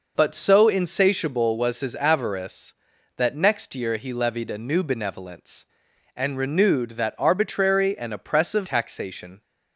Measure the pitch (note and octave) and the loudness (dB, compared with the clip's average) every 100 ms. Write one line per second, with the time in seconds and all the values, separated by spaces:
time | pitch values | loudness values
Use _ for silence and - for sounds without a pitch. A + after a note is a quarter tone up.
0 | _ - D3+ - - G3+ A3 F#3+ F3 - | _ 2 2 2 6 6 6 4 0 2
1 | G3 G3 D#3 A#2+ A#2 A2+ A#2+ A#2+ B2+ A2 | 4 4 -2 0 0 2 0 0 -6 -2
2 | D3 D#3+ A#2 F#2+ F#2 - - _ _ _ | 0 2 0 -4 -6 -10 -12 _ _ _
3 | _ - B2 C#3 F#3+ G#3+ - B2+ A#2 A2 | _ -2 -2 4 2 2 -6 -4 -2 -2
4 | C3 A#2+ A#2+ A2+ A2 G#2+ A#2 E3 D#3+ A#2 | -4 -2 -2 -2 -6 -6 -2 -2 0 -2
5 | G#2 F#2+ F#2 F2 - - - _ _ _ | -2 -6 -14 -12 -8 -8 -10 _ _ _
6 | _ - C#3+ C3 C3+ D#3+ G#3 C#3+ A2+ A2+ | _ -6 -4 -2 -2 2 2 2 -2 -2
7 | A2 - C#3+ F#3 G#3 - F#3+ G3 G3 - | -4 0 0 0 -2 0 0 2 0 -2
8 | A#2+ G#2+ - D3+ E3 G#3+ F#3+ B2+ - - | -6 -8 0 0 2 -2 0 -2 -2 -8
9 | G2 - F2+ G2 _ _ _ | -8 -8 -14 -18 _ _ _